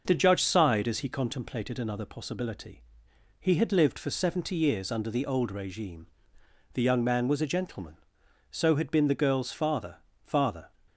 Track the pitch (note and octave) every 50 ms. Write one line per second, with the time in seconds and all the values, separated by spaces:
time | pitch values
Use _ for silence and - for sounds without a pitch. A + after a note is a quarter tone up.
0 | _ - F3+ C#3+ - F#3 F#3 - - - - F#3 D#3+ C#3 A2+ G#2 G#2 A#2 A2 -
1 | - A#2+ - C#3+ C3 A#2 - B2+ A#2 - - A#2+ G#2 - A#2+ C3 A#2+ A2 G#2+ G2+
2 | G#2+ - - A#2 - - A2+ G2+ B2 A#2 G#2 - - G2 E2+ - - - - -
3 | - _ _ _ _ _ _ _ - F#3 F3+ D3+ A3 E3+ G3+ F3+ D#3+ C#3 - -
4 | - D3+ - - - F3 - F3+ D#3+ - F#3+ E3 D#3+ D3 A#2 F#2+ F#2+ - A#2 A2
5 | G#2+ A2+ G#2 A#2+ C#3 C#3 C3 C3 B2 G2+ G2 G2+ G2 G2 F2+ A2 A2 F#2+ E2+ E2
6 | E2 - _ _ _ _ _ - - _ _ _ _ _ - B2+ A#2+ B2 B2+ B2
7 | A#2+ B2 B2 B2 A#2+ B2+ D3 C3 D#3 C#3 E3+ F3+ F#3 - - - F2 D2+ D#2 _
8 | _ _ _ _ _ _ _ _ _ _ - - - D#3+ D#3 C#3 D#3+ C#3+ - D#3
9 | D3 C#3 C#3 - D3 C#3 C3+ C3 B2 - - - D#3+ D#3 D#3 A#2+ F2+ F2 - -
10 | _ _ _ _ _ - - D3 C#3 A#2+ F#2 E2+ - - _ _ _ _ _